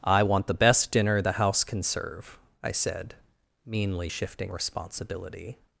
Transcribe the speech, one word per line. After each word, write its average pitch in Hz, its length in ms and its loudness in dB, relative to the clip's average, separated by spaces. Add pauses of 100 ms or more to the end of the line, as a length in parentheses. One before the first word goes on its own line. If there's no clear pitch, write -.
I 98 200 6
want 98 240 2
the 95 80 0
best 117 340 6
dinner 104 320 2
the 95 120 0
house 101 300 2
can 95 200 -4
serve," - 560 -6 (240)
I - 80 -4
said, - 420 -4 (540)
meanly 98 420 -2
shifting 92 460 -6
responsibility. 87 1080 -8 (220)